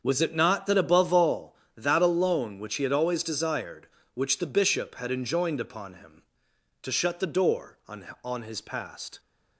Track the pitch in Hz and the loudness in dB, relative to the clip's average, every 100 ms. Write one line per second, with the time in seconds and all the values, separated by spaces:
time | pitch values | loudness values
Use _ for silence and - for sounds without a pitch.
0 | 123 131 160 156 170 190 196 202 165 180 | 0 0 0 2 2 2 2 2 6 4
1 | 165 175 165 107 78 _ _ - 123 160 | 6 4 4 0 -6 _ _ -6 0 4
2 | 175 170 185 165 110 98 107 - 135 143 | 4 4 2 0 -2 -6 -8 -4 0 2
3 | 165 165 - 147 160 143 90 80 - _ | 2 0 -4 -4 -2 -2 -6 -12 -18 _
4 | _ - 135 - 160 190 190 131 104 - | _ -6 -2 -2 0 2 2 0 -4 -8
5 | 123 127 120 165 175 143 113 110 98 90 | -4 -4 -2 0 0 -2 -6 -10 -14 -14
6 | 85 78 _ _ _ _ _ _ - - | -20 -20 _ _ _ _ _ _ -6 -2
7 | 175 175 180 180 180 101 73 - - 107 | -2 -2 -2 2 2 2 -6 -20 -14 -14
8 | 90 - 123 123 110 104 - 127 90 - | -14 -12 -8 -6 -8 -12 -8 -8 -8 -12
9 | - - _ _ _ | -16 -16 _ _ _